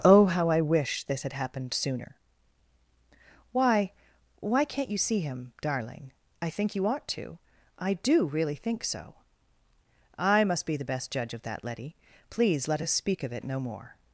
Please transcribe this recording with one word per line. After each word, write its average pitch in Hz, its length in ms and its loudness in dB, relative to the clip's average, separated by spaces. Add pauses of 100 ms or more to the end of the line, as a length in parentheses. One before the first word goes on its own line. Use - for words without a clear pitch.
Oh, 202 220 10
how 175 240 2
I 165 120 4
wish 151 420 0
this 139 200 -4
had 139 100 -6
happened 131 400 -6
sooner! - 420 -4 (1400)
Why, 233 400 2 (480)
why 254 260 0
can't 277 240 -6
you 208 80 -4
see 220 220 0
him, 127 320 -6 (100)
darling? 135 500 -4 (300)
I 170 80 -2
think 202 240 -2
you 190 140 -2
ought 269 220 -4
to; - 280 -8 (400)
I 190 160 -2
do 262 320 4
really 151 300 -2
think 233 280 -6
so.' - 320 -8 (1040)
'I 208 280 4
must 180 200 0
be 151 120 0
the 135 80 -6
best 131 260 -6
judge 120 220 -4
of 117 100 -10
that, 110 200 -8
Letty. 120 320 -10 (340)
Please 185 380 2
let 151 140 0
us 160 100 -4
speak - 320 -2
of 120 80 -6
it 120 120 -8
no 135 160 -4
more. 113 360 -8 (180)